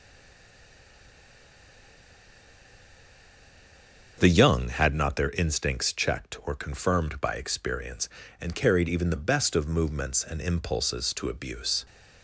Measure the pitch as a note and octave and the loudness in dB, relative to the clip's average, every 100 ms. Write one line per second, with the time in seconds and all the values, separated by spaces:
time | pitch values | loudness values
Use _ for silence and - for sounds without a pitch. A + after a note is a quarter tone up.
0 | - - - - - - - - - - | -20 -20 -20 -20 -20 -20 -20 -20 -20 -20
1 | - - - - - - - - - - | -20 -20 -20 -20 -20 -20 -20 -20 -20 -20
2 | - - - - - - - - - - | -20 -20 -20 -20 -20 -20 -20 -20 -20 -20
3 | - - - - - - - - - - | -20 -20 -20 -20 -20 -20 -20 -20 -20 -20
4 | - - F#2 E2+ C3+ C2 B1 B1+ D#2 D2 | -20 4 6 8 6 6 0 2 2 4
5 | C#2+ - C#2+ - E2 - D2 C2+ - - | 0 0 -2 0 0 0 -2 -2 -4 -2
6 | - - - - - D2+ D2+ C#2 - F2+ | -2 -2 -8 -10 -8 -6 -8 -2 2 2
7 | D#2 C#2 A1+ A1+ A#1+ - B1+ B1+ A#1+ B1+ | 0 -4 -4 -4 -6 -6 -4 -6 -8 -8
8 | - - - - E2+ E2+ B2+ F#2 F2 F2 | -10 -10 -20 -10 -8 2 4 4 2 0
9 | E2+ D2+ D2 C#3+ - E2+ D2+ E2 D#2+ D2 | 0 0 0 0 2 0 0 0 0 -2
10 | C2+ C2+ - D#2+ F2 F2 - A#1+ - A#1+ | -4 -4 -4 -6 -2 -2 -2 -4 -4 -4
11 | - - B1+ A#1+ C2 A1+ - - - - | -6 -4 -6 -6 -10 -8 -4 -4 -6 -20
12 | - - | -20 -20